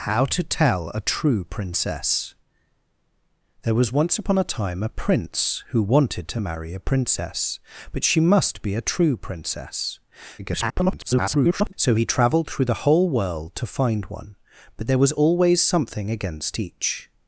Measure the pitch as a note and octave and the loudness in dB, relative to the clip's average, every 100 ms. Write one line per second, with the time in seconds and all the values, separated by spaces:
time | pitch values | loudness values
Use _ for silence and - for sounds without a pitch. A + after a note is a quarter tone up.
0 | - A2 C#3 - F3 - D3 F#2 E2 G#2+ | -2 0 0 -2 -4 2 4 2 -2 -4
1 | - - D3+ A2 F2 - F#2+ E2+ G#2 D2+ | -4 0 0 0 -2 -6 -4 -4 -4 -4
2 | - - - _ _ _ _ _ _ _ | -4 -4 -6 _ _ _ _ _ _ _
3 | _ _ _ _ _ _ A#2 A2+ A#2 C3 | _ _ _ _ _ _ 0 2 4 2
4 | E3+ - F#3 F#3+ F3+ - G2 F2+ A2 - | 0 0 2 2 0 -2 -2 -2 -4 -2
5 | - D3+ D#2+ - - - - A#2 G2+ C3+ | 0 0 0 -4 -4 -4 -2 0 4 4
6 | C#3 - E2 A#2+ F#2 E2 D#2+ D2+ - C3+ | 2 -2 -6 -4 -4 -6 -6 -4 0 0
7 | B2 - E2+ - - - _ - - C3 | 0 -4 -4 -6 -6 -8 _ -18 -8 -4
8 | - D#3+ E3 G3 - - G#2 G#2 - - | 0 2 4 4 2 -4 -4 -2 -4 2
9 | E3 A2+ - E2+ - - C2+ - - - | 2 2 -4 -8 -8 -8 -8 -8 -8 -10
10 | _ - - - G2 E2+ A2+ - F3+ - | _ -20 -20 -14 -6 -2 -2 2 0 0
11 | - C3 F#2+ D3 C#3+ - G#3 - - A2 | 0 0 2 2 2 2 -2 0 2 2
12 | A2+ - B2 D#3+ D#3+ - B2 A2 D3 D#3+ | 2 2 4 2 -2 -2 -2 0 2 4
13 | F#3 B2+ F#2+ E2 D#2+ - A#2 - B2+ G#2+ | 4 2 0 -4 -8 -8 -6 0 0 0
14 | F#2+ - G#2 - _ - - - A2+ C3 | -4 -10 -12 -20 _ -20 -20 -6 0 4
15 | C#3 D3 D3+ F3 F3 F3 - F3 C3 - | 4 4 4 4 4 4 2 0 0 -4
16 | G2+ A2+ F#2 D#2 - - F2+ _ - - | -4 -2 -4 -6 -8 -6 -6 _ -6 -6
17 | - _ | -12 _